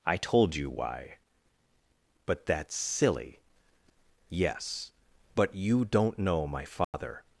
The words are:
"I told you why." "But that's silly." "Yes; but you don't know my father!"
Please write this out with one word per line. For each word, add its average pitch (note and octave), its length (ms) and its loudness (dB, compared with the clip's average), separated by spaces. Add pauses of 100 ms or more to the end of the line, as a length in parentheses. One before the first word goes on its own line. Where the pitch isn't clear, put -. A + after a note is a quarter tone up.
"I F2 120 2
told G#2 380 4
you C#2+ 140 -4
why." B1 480 -8 (1080)
"But - 200 -2
that's D#2 300 -2
silly." - 680 0 (880)
"Yes; - 640 -2 (440)
but G2+ 200 2
you A2 300 2
don't A2 320 2
know F2 300 2
my C#2+ 180 -6
father!" - 580 -6 (160)